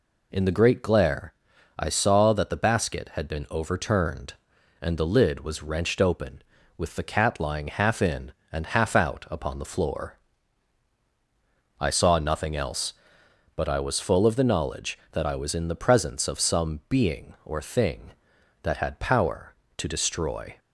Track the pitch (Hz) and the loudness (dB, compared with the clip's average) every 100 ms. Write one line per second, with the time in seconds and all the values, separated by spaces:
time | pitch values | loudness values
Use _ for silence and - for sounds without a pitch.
0 | _ _ _ - 95 87 117 - - 107 | _ _ _ 0 2 6 4 4 2 4
1 | 82 69 - _ _ _ _ - 80 - | 4 0 -10 _ _ _ _ -6 -4 0
2 | 101 101 107 104 87 80 110 117 - - | 4 6 6 4 0 0 0 0 -2 -6
3 | - - 76 76 73 80 80 92 - 104 | -8 -8 -6 -6 -4 -6 -2 -4 2 2
4 | 82 71 - - _ _ _ _ 82 82 | 2 -4 -14 -18 _ _ _ _ -4 0
5 | 80 113 92 67 78 78 76 78 85 - | 2 4 2 0 -8 -8 -6 -4 -4 2
6 | 113 - - 65 _ _ _ - 80 - | 2 2 -8 -14 _ _ _ -8 -6 -6
7 | - - 113 - 76 76 73 - 104 - | -4 2 2 0 -4 -4 -6 0 0 2
8 | 95 67 69 - _ 80 80 117 113 113 | 0 0 -8 -18 _ -8 0 0 4 4
9 | 82 53 - - - 67 73 - 76 - | 2 -4 -10 -8 -6 -6 -6 -2 -2 -2
10 | - - _ _ _ _ _ _ _ _ | -10 -14 _ _ _ _ _ _ _ _
11 | _ _ _ _ _ _ _ _ 71 - | _ _ _ _ _ _ _ _ -2 2
12 | 92 85 76 78 80 73 65 - - - | 4 4 2 -2 -2 -4 -4 -6 -8 -10
13 | _ _ _ _ _ - 76 71 69 - | _ _ _ _ _ -4 -2 -2 -2 -6
14 | - 92 110 113 127 92 69 - - - | 2 4 4 4 2 2 -2 -6 -12 -14
15 | _ - 78 69 71 85 82 85 - 123 | _ -4 -4 -4 -4 -4 -4 -2 4 4
16 | 80 - - 73 - 90 82 76 _ 135 | 4 -6 -6 -2 0 2 0 -4 _ 2
17 | 98 65 - - - 76 - - 101 65 | 2 -2 -12 -20 -8 -8 -2 0 0 -2
18 | - - _ _ _ _ - 76 71 - | -14 -20 _ _ _ _ -4 -2 -4 -4
19 | - 127 82 - - _ _ - 80 80 | 0 2 2 -2 -14 _ _ -10 -6 -4
20 | - - 78 55 52 - _ | -4 -2 -4 -4 -12 -18 _